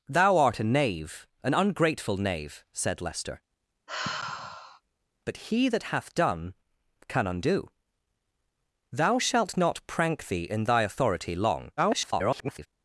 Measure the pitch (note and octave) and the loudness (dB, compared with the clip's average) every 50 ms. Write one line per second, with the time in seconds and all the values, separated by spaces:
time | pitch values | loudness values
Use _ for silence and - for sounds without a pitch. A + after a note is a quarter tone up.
0 | _ - C#3 F3 F#3 G3+ F#3+ E3+ C#3+ B2 A2 - A2 G#2+ B2 C#3+ D3 A#2 F2+ D#2+ | _ 0 2 4 6 6 6 6 6 4 4 2 0 2 4 4 4 2 0 -4
1 | D#2 D#2 - - - _ _ _ - B2+ D3 - F#3+ G#3 F3 - E3 D#3+ C#3+ - | -8 -10 -12 -16 -18 _ _ _ -2 0 2 4 2 2 2 2 2 0 0 -2
2 | - - G2+ F#2+ G2+ G2 F2+ D#2 D2 C#2+ - - _ _ _ - - G#2 F2+ - | -4 -2 -2 0 0 0 -2 -2 -6 -10 -12 -16 _ _ _ -4 -2 -2 -2 -2
3 | F2+ D#2+ D#2 - - - B1+ - _ _ _ _ _ _ _ _ _ - - - | -6 -8 -6 -8 -8 -10 -10 -12 _ _ _ _ _ _ _ _ _ -10 -8 -6
4 | - - - - - - - - - - - - - - - - _ _ _ _ | -6 -6 -6 -6 -6 -8 -8 -10 -12 -14 -16 -18 -20 -20 -20 -20 _ _ _ _
5 | _ _ _ _ _ - - - - - A3 A#3 C4 C4 A3+ G3+ - - - C3 | _ _ _ _ _ -8 -8 -8 -6 -2 0 2 2 2 0 -2 -2 -2 -4 -4
6 | - - _ - E3+ C#3 F#2 D#2+ E2 F2+ - _ _ _ _ _ _ _ _ _ | -4 -2 _ 0 2 2 0 -2 -6 -10 -10 _ _ _ _ _ _ _ _ _
7 | - - - C3+ G#2+ F#2 F2+ F2+ E2+ C#3+ G3 B2+ - - _ _ _ _ _ _ | -16 -4 -2 0 0 0 -2 0 0 0 0 0 -4 -8 _ _ _ _ _ _
8 | _ _ _ _ _ _ _ _ _ _ _ _ _ _ _ _ _ _ - B2 | _ _ _ _ _ _ _ _ _ _ _ _ _ _ _ _ _ _ -2 0
9 | D#3 F#3+ A#3 B3+ - - - A#3+ G#3+ F3 - F#3 E3+ E3 - - _ - - - | 2 2 2 2 2 2 2 2 0 2 0 2 2 2 0 -4 _ -6 -2 0
10 | E3 E3 D#3+ - - - G2+ E2+ E2+ - G#2 G#2+ A2 A2+ A#2+ A#2 A2 G2+ - - | 0 0 0 -4 -4 -4 -4 -4 -2 -2 -2 -2 2 2 4 4 2 0 0 2
11 | C3+ A2+ F2+ E2 - - E2+ F2 G#2 A2+ E2+ C2+ B1 - _ - E3 G3+ A#3+ - | 2 2 2 0 -2 -6 -2 0 2 0 0 0 -4 -10 _ 0 0 2 2 0
12 | - - - F#2 F#2+ - - - - - - - D2 _ _ _ | -2 -2 -2 0 0 0 -2 -2 -4 -10 -10 -10 -18 _ _ _